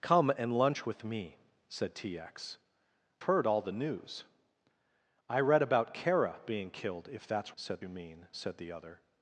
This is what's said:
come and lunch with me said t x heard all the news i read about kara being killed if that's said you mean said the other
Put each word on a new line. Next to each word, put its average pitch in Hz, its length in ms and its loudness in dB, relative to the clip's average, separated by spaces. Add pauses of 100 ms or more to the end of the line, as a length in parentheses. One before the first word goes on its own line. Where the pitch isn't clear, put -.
come 165 360 6
and 120 200 0
lunch 139 280 2
with 110 180 -6
me 110 340 -8 (320)
said - 240 -4
t 90 240 -6
x - 400 -14 (640)
heard 180 240 2
all 107 160 4
the 95 100 -6
news 113 540 -6 (1040)
i 120 100 0
read 147 240 6
about 123 300 2
kara 156 520 2
being 101 260 -4
killed 90 380 -8
if 113 180 -14
that's 104 280 -4
said - 260 -8
you 95 80 -10
mean 87 420 -12
said - 260 -8
the 85 160 -10
other 82 280 -14 (220)